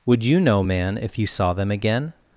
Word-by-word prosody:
"Would 120 -2 +3
you 150 +9 +4
know 105 - +3
man 95 +2 -2
if 115 0 -8
you 110 - 0
saw 90 -3 -1
them 100 +2 -3
again?" 115 +9 -2
105 Hz, 230 wpm, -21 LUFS, 95-120 Hz, -, you